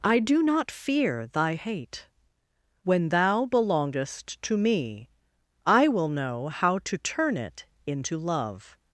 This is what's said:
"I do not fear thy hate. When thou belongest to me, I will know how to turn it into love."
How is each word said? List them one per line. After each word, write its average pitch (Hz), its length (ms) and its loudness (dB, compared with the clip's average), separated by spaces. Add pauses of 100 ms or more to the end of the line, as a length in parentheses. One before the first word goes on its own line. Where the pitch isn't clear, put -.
"I 226 160 4
do 277 220 4
not 311 300 2
fear 185 560 -2
thy 160 280 0
hate. 165 540 -8 (760)
When 180 260 2
thou 190 360 2
belongest 151 1000 -2
to 220 120 -2
me, 143 540 -2 (540)
I 247 240 6
will 180 200 2
know 135 400 -4
how 180 300 0
to 190 200 -6
turn 302 380 -2
it - 280 -8 (220)
into 143 320 -4
love." 131 580 -6 (160)